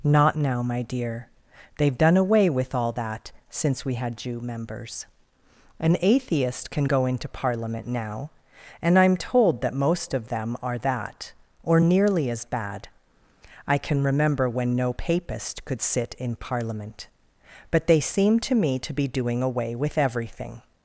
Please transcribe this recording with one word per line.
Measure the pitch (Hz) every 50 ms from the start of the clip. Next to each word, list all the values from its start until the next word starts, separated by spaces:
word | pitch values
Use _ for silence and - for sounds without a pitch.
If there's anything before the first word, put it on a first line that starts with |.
| -
"Not | 147 147 147 147 151 -
now, | 151 147 135 127 120 120
my | 123 120 123
dear. | 120 - 131 123 120 117 113 117 117 _ _ _ _ _ _ - - _ _
They've | - 147 143 127
done | - 156 160 175
away | 190 190 185 220 220 202 175
with | 139 127 131 - -
all | 127 120 117 113
that | 120 117 110 110 110 _ - - - _ _
since | - - - 147 131 - -
we | 139 127
had | 117 127 120 113
Jew | - - 127 120 120
members. | 117 123 117 113 113 - 113 113 113 113 - - - _ _ _ _ _ _ _ _ _ _ _ _ - _ -
An | - 165 165 -
atheist | - 190 233 269 - - 165 143 127 123 123 - - -
can | - 151 143
go | 135 143 135 131
into | 127 127 123 -
Parliament | 139 - - - 127 120 117 113 113 113 113 -
now; | - 123 120 110 107 107 113 135 156 _ _ _ _ _ - - - - -
and | - 170 180
I'm | 190 185 185 185
told | 180 - - - 254 233 185 139 113
that | - 123 -
most | 139 139 147 175 175 - - -
of | 127 113 120
them | 120 113 110 113 120 - -
are | 127 123 117
that, | 123 135 127 117 104 - - _ - - - - - _ _ _ -
or | 160 165 165
nearly | 170 170 180 190 202 208 196 175 143 123
as | 117 113 -
bad. | - - 120 104 101 101 98 - - _ _ _ _ _ _ _ _ _ _ - - - - -
I | - 147
can | 139 - - 147 139 139
remember | 139 135 143 151 151 147 131 131
when | 123 113 123 123 123 123
no | 123 127 127
Papist | 123 - - - 170 180 - - 117 113 - - - - -
could | - 135 123
sit | - - - 127 117 - - -
in | 127 120 113
Parliament. | _ - - 131 120 117 113 110 107 104 107 107 - - _ _ _ _ _ _ _ _ - - - - -
But | - 165 - -
they | 165 151
seem | 147 - - 202 196 208 220 226
to | - - 262
me | 226 185 139 131 127
to | - - 139
be | 139 139 131
doing | - 131 120 120 120 123
away | 127 131 120 123 117 117 120
with | 117 143 147 -
everything. | 160 143 127 117 123 117 - - - 120 117 113 117 _ _ _ _